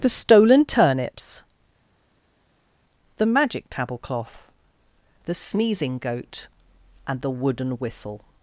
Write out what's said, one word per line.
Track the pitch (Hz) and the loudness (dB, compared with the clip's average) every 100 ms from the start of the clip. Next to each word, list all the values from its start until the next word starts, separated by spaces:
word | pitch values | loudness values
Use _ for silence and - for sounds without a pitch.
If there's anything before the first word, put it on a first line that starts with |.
THE | 254 | 2
STOLEN | - - 214 220 269 | 0 6 6 8 4
TURNIPS, | 294 - 160 131 127 - - - _ _ _ _ _ _ _ _ _ _ _ _ _ _ _ _ _ - | 4 2 2 2 -6 -6 -4 -4 _ _ _ _ _ _ _ _ _ _ _ _ _ _ _ _ _ -2
THE | 220 | 0
MAGIC | 247 285 123 - | 2 0 -4 -10
TABLECLOTH, | - 123 123 - 123 117 - - _ _ _ _ _ _ _ | -8 -8 -8 -8 -8 -8 -16 -20 _ _ _ _ _ _ _
THE | - | -6
SNEEZING | 175 - 196 226 208 135 127 | 2 2 2 -2 -2 -4 -6
GOAT, | 127 120 - - - _ _ _ _ _ - | -6 -8 -10 -18 -18 _ _ _ _ _ -10
AND | 131 | -6
THE | 139 | -6
WOODEN | 127 135 123 131 123 | -2 -4 -2 -6 -6
WHISTLE. | 117 - 104 104 _ _ | -6 -6 -10 -14 _ _